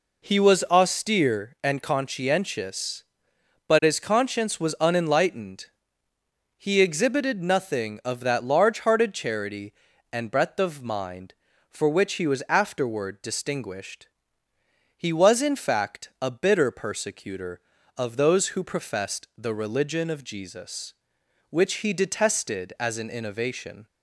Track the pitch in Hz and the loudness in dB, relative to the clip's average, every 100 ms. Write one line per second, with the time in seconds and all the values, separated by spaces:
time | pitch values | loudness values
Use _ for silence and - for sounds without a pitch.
0 | _ _ - 202 196 190 - 175 185 - | _ _ 0 4 6 6 6 4 6 0
1 | - 214 139 107 107 _ 143 139 - 139 | 0 4 4 2 -4 _ -2 -2 -2 -2
2 | 135 - 131 160 196 - 95 - - - | -2 -4 0 0 0 -6 -8 -8 -8 -10
3 | _ _ _ _ _ _ _ 156 160 147 | _ _ _ _ _ _ _ 4 6 2
4 | - 220 262 - 220 - 160 - 160 180 | 2 2 2 -2 -2 -2 -4 2 2 4
5 | 165 147 185 - 98 95 - _ _ _ | 2 2 2 -2 -14 -14 -20 _ _ _
6 | _ _ _ _ _ _ 202 196 190 151 | _ _ _ _ _ _ 0 2 2 2
7 | 247 277 269 208 175 190 190 135 110 104 | 0 0 -2 -4 0 0 0 -4 -4 -6
8 | 127 123 123 120 123 147 214 220 226 220 | -8 -4 0 -2 2 4 4 4 0 2
9 | 233 - 123 107 101 101 101 _ _ _ | 2 -2 -4 -4 -6 -8 -12 _ _ _
10 | _ 120 113 131 170 - 185 147 120 107 | _ -8 -2 0 0 0 -4 -4 -6 -6
11 | 92 90 92 _ _ _ _ - 156 160 | -6 -10 -16 _ _ _ _ -2 2 2
12 | 202 - 160 131 - 170 208 - 127 107 | 0 0 -2 -2 2 0 0 -2 -4 -2
13 | 98 98 117 - - 143 98 92 - - | -6 -8 -8 -8 -6 -8 -8 -12 -14 -18
14 | - _ _ _ _ _ _ _ _ _ | -20 _ _ _ _ _ _ _ _ _
15 | 170 160 190 233 294 277 - 110 101 - | -4 6 6 6 0 -2 0 0 -2 -8
16 | - _ 131 123 190 202 131 - 110 98 | -20 _ -6 0 2 4 2 0 -8 -6
17 | 101 - 101 95 90 90 _ _ _ - | -10 -10 -12 -8 -10 -12 _ _ _ -6
18 | 123 117 147 185 - 190 180 175 - 107 | -6 2 4 4 2 -4 -6 -6 -4 -4
19 | 98 - - - 113 107 107 120 147 160 | -4 -8 -12 -8 -6 -4 -2 -2 -2 -2
20 | 165 151 127 104 92 90 - - - _ | -4 -6 -8 -12 -12 -14 -12 -12 -14 _
21 | _ _ _ _ _ 151 190 - 214 180 | _ _ _ _ _ 0 0 0 -2 0
22 | 190 - 214 - - 98 92 - 120 113 | -2 2 0 0 -4 -6 -8 -6 -6 -4
23 | 113 120 110 101 123 123 - 104 107 _ | -8 -8 -8 -4 -6 -6 -14 -16 -20 _